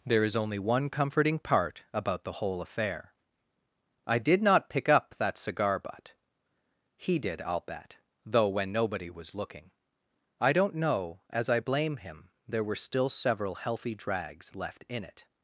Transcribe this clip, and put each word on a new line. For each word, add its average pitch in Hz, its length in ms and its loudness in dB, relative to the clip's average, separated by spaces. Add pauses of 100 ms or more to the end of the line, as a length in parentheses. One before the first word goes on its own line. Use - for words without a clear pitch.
There 113 180 4
is 107 120 0
only 107 240 0
one 120 300 0
comforting 151 500 2
part 90 440 2 (100)
about 98 300 -2
the 92 100 -6
whole 95 280 -2
affair 92 520 -4 (960)
I 117 100 2
did 147 240 4
not 196 280 4
pick - 200 0
up - 300 4
that 101 180 0
cigar 98 420 0
butt. - 340 -14 (840)
He 175 220 0
did, 90 220 -4
I'll 87 200 -2
bet, - 360 -12 (280)
though 110 220 4
when 98 240 0
nobody 101 380 -2
was 82 260 -14
looking. 92 340 -8 (720)
I 131 140 4
don't 190 220 2
know 107 440 0 (100)
as 117 200 -2
I 117 100 4
blame 139 400 -2
him 87 320 -16 (180)
there 110 160 -2
were 104 120 -2
still 131 340 0
several 101 460 0
healthy 117 380 -4
drags 87 600 -6
left 90 320 -8
in 120 160 -6
it. - 220 -18 (180)